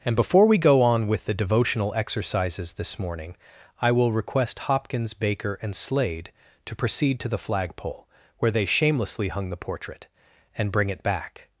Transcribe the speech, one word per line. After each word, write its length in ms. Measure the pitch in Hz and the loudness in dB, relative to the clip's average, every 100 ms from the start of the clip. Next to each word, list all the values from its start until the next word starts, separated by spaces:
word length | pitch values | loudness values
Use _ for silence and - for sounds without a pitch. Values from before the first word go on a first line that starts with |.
"And 120 | 123 | 2
before 300 | 113 117 185 | 0 6 6
we 120 | 214 214 | 8 6
go 240 | 160 135 | 6 6
on 260 | 120 117 107 | 6 2 2
with 180 | 104 | -2
the 80 | - | -2
devotional 600 | 101 95 110 123 117 101 | -2 2 2 2 0 -2
exercises 800 | 110 104 110 - 101 92 - 87 | -2 -2 -2 0 -2 -2 -2 -6
this 240 | - - - | -4 -4 -2
morning 380 | 92 82 80 - - - - _ | -4 -6 -10 -14 -20 -20 -20 _
I 100 | 120 | 2
will 200 | 120 120 | 4 2
request 480 | 110 - 135 120 - | 0 -2 -2 -2 -4
Hopkins, 540 | - 135 - 120 113 | -2 -2 -2 -6 -4
Baker 460 | - 104 101 104 98 | -2 -2 -2 -6 -6
and 140 | 107 | -4
Slade 560 | 98 - 139 110 82 82 _ _ _ | -2 0 0 -2 -4 -12 _ _ _
to 100 | - | -14
proceed 440 | - 117 - 143 127 | -4 0 2 0 -2
to 100 | 117 | -4
the 80 | 110 | -6
flagpole, 720 | - 101 90 - - - _ _ _ _ | -2 -4 -4 -6 -8 -10 _ _ _ _
where 120 | 117 | 0
they 140 | 107 | 0
shamelessly 640 | 98 - 151 147 104 - 98 | 0 2 2 2 -2 -2 -4
hung 200 | 101 95 | -4 -6
the 80 | 87 | -8
portrait, 500 | - 87 - - - _ _ _ _ - | -8 -8 -10 -14 -20 _ _ _ _ -4
and 140 | 104 | -2
bring 180 | 101 98 | 0 0
it 140 | 92 | -2
back!" 440 | 104 90 - - - _ | -4 -4 -6 -18 -20 _